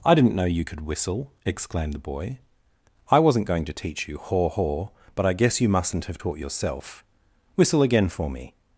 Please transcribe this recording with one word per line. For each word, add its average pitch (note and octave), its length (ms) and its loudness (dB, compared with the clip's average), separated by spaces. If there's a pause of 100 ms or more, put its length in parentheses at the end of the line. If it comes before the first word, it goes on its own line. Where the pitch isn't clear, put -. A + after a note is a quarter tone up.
"I D3+ 120 6
didn't B2+ 200 6
know F#2 100 0
you E2+ 180 0
could D#2 180 -8
whistle!" F#2 500 -6 (140)
exclaimed E2 480 -4
the C#2+ 60 -8
boy. E2 400 -8 (680)
"I C#3+ 100 6
wasn't C3 260 4
going E2+ 200 -2
to D#2 80 -8
teach - 340 -8
you, D2 100 -10
Haw F2+ 320 0
Haw, E2 400 -4 (260)
but G2 100 0
I F#2+ 80 2
guess A#2 280 2
you A#2 80 4
mustn't F2+ 360 0
have F2+ 120 -8
taught D#2 240 -6
yourself. C#2 680 -8 (500)
Whistle D#3+ 280 4
again A2+ 260 4
for D#2+ 200 -4
me!" C2 260 -10 (240)